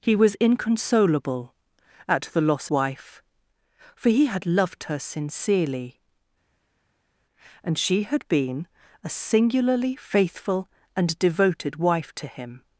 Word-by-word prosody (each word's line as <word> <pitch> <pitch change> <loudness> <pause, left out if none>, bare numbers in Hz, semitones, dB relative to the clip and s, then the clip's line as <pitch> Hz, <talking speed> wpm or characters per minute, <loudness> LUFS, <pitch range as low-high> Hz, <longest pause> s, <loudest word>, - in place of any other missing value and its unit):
He 225 -2 +3
was 215 -1 +5
inconsolable 205 - +1 0.5
at - - +1
the 165 - +2
loss 155 -3 0
wife, 135 -2 -3 0.7
for 240 - +1
he 260 +6 +5
had 195 -6 -5
loved 180 +1 0
her 150 -3 -5
sincerely, 145 - -3 1.6
and 160 -2 -2
she 195 +3 +2
had 295 +7 -3
been 145 +1 -1 0.3
a - - -8
singularly 255 +3 +1
faithful 190 -3 -1 0.3
and 170 -3 0
devoted 175 -5 +1
wife 170 -1 0
to 145 - -8
him. 125 -2 -14
175 Hz, 115 wpm, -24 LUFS, 150-220 Hz, 1.6 s, was